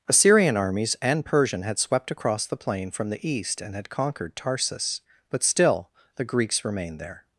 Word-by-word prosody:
Assyrian 200 - +8
armies 100 +3 0
and 140 +4 +1
Persian 135 -11 +1
had 105 +1 -4
swept 130 0 0
across 105 0 -2
the - - -7
plain 95 -2 -6
from 105 +3 -5
the 105 +7 -7
East 125 - -3
and 105 -2 -11
had 100 0 -10
conquered 140 +2 -5
Tarsus, 130 0 -2 0.3
but - - -5
still - - +4 0.3
the - - -4
Greeks 115 -2 0
remained 90 -8 -6
there. - - -13
110 Hz, 180 wpm, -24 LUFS, 100-135 Hz, 0.3 s, Assyrian